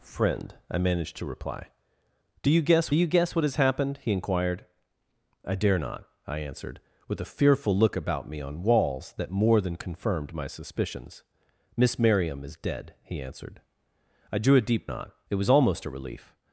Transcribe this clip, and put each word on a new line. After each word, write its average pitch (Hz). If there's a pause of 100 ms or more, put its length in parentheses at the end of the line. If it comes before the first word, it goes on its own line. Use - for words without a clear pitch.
"Friend," 73 (160)
I 87
managed 90
to 85
reply. 65 (760)
"Do -
you 160
guess 160
you 170
guess 170
what 160
has 139
happened?" 139
he -
inquired. 90 (800)
"I 95
dare 95
not," 57 (180)
I 73
answered, 71 (260)
with 101
a -
fearful 139
look 107
about 73
me 73
on 71
walls 92
that -
more 107
than 87
confirmed 85
my 76
suspicions. - (540)
"Miss 120
Merriam 90
is 73
dead," 65 (100)
he 78
answered. - (720)
I 104
drew 131
a 127
deep 113
not. - (140)
It 101
was 98
almost 127
a 76
relief. 65 (160)